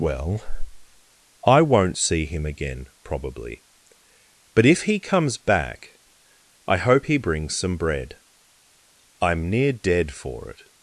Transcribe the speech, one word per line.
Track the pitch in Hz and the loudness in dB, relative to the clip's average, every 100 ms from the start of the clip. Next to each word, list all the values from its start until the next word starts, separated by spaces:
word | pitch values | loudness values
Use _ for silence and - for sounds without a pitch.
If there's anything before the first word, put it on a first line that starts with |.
Well.... | 82 65 78 107 - - - - - - _ _ _ _ | -2 -2 -4 -4 -2 0 0 -4 -20 -20 _ _ _ _
I | - 139 | 4 6
won't | 160 117 92 | 6 4 4
see | - - 85 | 0 -2 -2
him | 76 78 | -2 -4
again, | 76 71 69 64 65 _ | -6 -6 -8 -8 -14 _
probably.... | - 69 67 60 58 57 _ _ _ _ _ _ _ _ _ | -10 -8 -8 -10 -14 -14 _ _ _ _ _ _ _ _ _
But | - | 4
if | 120 180 | 6 4
he | - 208 | 2 -2
comes | - 190 151 - | 0 0 0 -2
back, | - 95 64 57 - _ _ _ _ _ _ _ - | 0 0 0 -10 -20 _ _ _ _ _ _ _ -4
I | 95 | -2
hope | 120 131 | 2 2
he | - 147 | 2 -2
brings | 90 78 78 - | -2 -4 -4 -4
some | 92 | -4
bread. | 87 82 73 62 - _ _ _ _ _ _ _ _ _ _ | -2 -2 -4 -8 -18 _ _ _ _ _ _ _ _ _ _
I'm | 90 82 85 | -2 0 0
near | 110 143 | 0 0
dead | 127 95 87 78 | 0 0 2 0
for | - 67 58 60 | -6 -12 -12 -14
it." | - - _ | -18 -20 _